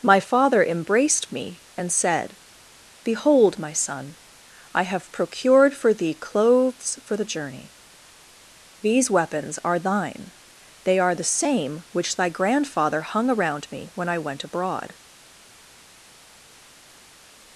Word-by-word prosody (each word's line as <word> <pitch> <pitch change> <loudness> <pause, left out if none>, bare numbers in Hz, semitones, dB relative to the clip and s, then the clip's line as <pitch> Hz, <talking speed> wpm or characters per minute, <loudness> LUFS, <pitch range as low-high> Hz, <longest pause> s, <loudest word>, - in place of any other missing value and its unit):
My 195 -3 +7
father 250 +4 +3
embraced 205 - +1
me 175 - -10
and 180 -1 -5
said: 170 - +1 0.7
"Behold, 230 - +4
my 155 -3 -8
son, 150 0 -3 0.6
I - - +3
have 185 -1 -5
procured 265 +9 +4
for 230 -5 +3
thee 170 -7 -3
clothes 245 - +1
for 215 - -3
the 210 0 -4
journey. 150 -9 -9 1.1
These 235 +3 +2
weapons 155 -4 -1
are 175 +1 +1
thine; 190 +4 -4 0.5
they 185 0 +3
are 180 -1 +3
the 175 - -7
same 170 - 0
which 175 -1 -2
thy 185 -2 0
grandfather 185 - 0
hung 215 +9 -2
around 160 - -2
me - - -13
when 175 -1 -5
I 175 - -1
went 145 -4 -7
abroad. 180 +2 -6
185 Hz, 125 wpm, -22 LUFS, 165-235 Hz, 1.1 s, My